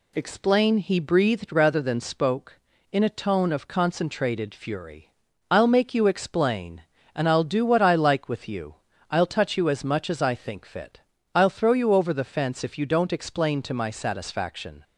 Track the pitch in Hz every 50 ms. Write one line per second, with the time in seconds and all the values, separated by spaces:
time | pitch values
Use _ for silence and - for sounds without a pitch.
0 | _ _ _ 156 143 - - - - 190 196 208 214 220 220 214 170 - 190 180
1 | 151 - 170 185 202 214 233 202 - - 156 160 156 156 143 156 135 127 120 120
2 | - - - _ 143 131 127 139 _ - - _ _ _ _ _ _ _ - 202
3 | 214 214 _ - - 202 196 190 185 175 156 135 - - - 190 175 175 - -
4 | 175 151 - - 139 123 120 110 107 104 - - - 117 104 92 87 80 76 78
5 | - _ _ _ _ _ _ _ _ _ 180 202 233 240 240 247 247 247 - 233
6 | 214 196 185 - - - - 175 151 131 113 98 87 85 82 82 - _ _ _
7 | _ _ _ - 156 165 160 160 165 143 196 214 240 233 240 226 208 180 175 165
8 | 151 147 143 135 - - 120 - - - 104 90 78 73 - _ _ _ _ _
9 | _ _ 151 165 175 175 - 220 202 - - 196 175 156 143 131 - 135 143 156
10 | - - 170 - 151 131 123 - - - 107 90 - - - 90 69 - - -
11 | _ _ _ _ _ _ _ 170 190 190 - - 220 226 247 254 240 226 202 190
12 | 175 175 156 135 131 - - 151 139 127 127 - - 120 - - 147 131 160 165
13 | 180 180 175 - - - - 170 165 156 147 139 131 - 131 123 113 110 110 -
14 | - 117 101 95 87 - - 104 92 87 _ - - 87 76 73 - _ _